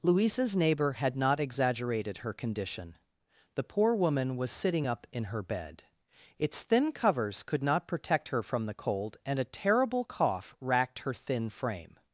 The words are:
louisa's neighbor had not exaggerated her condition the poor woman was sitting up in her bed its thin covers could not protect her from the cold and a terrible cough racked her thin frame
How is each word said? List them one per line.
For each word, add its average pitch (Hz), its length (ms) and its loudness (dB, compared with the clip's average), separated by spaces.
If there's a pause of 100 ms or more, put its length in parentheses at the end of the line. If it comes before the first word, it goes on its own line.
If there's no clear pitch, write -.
louisa's 202 540 4
neighbor 151 360 4
had 127 220 0
not 135 240 2
exaggerated 120 760 0
her 110 160 -6
condition 95 640 -6 (580)
the 135 80 -2
poor 220 300 2
woman 143 420 2
was 127 140 -2
sitting 170 380 0
up 120 260 -2
in 113 140 -4
her 104 180 -6
bed 82 400 -8 (540)
its - 240 -2
thin 285 320 2
covers 127 500 0
could 143 180 -2
not 143 260 0
protect - 420 -2
her 120 160 -2
from 113 220 -2
the 107 80 -4
cold 104 520 -4
and 139 140 -2
a 127 40 0
terrible 247 600 0
cough 113 580 -2
racked 127 400 0
her 135 140 -4
thin 117 360 -4
frame 101 480 -6 (160)